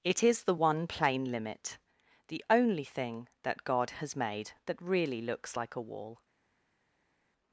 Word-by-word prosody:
It 185 +5 +3
is 235 0 +6
the 185 - +4
one 160 0 +3
plain 130 -4 +2
limit; 110 -3 -5 0.5
the 160 +2 -7
only 220 - +5
thing 120 -3 -6
that - - -3
God 125 -2 +2
has 150 -3 -7
made 105 -5 -3
that 175 - -5
really 175 -9 +1
looks 120 +1 -5
like 120 -1 -4
a 125 - -5
wall. 115 0 -12
135 Hz, 150 wpm, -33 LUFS, 120-175 Hz, 0.5 s, is